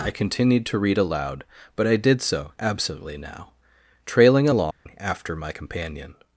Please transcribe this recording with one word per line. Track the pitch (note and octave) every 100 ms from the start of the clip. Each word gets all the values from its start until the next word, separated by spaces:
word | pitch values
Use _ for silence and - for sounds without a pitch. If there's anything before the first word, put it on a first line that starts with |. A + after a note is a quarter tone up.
I | G#2
continued | - G2+ - B2 B2 A#2
to | A2
read | G2+ G2
aloud, | F2+ D#2 C#2 C#2 - - -
but | -
I | A2
did | A2 C3 C3
so | - E2 D#2 -
absently | A2 G2+ - D#2 D#2 D2
now, | C#2+ - - _ _ _ _ _ -
trailing | - A#2+ C3+ D3
along | B2 D#2 - - -
after | G2 - - D#2+
my | D#2
companion. | - D2+ F2 D#2+ D2 D2 - _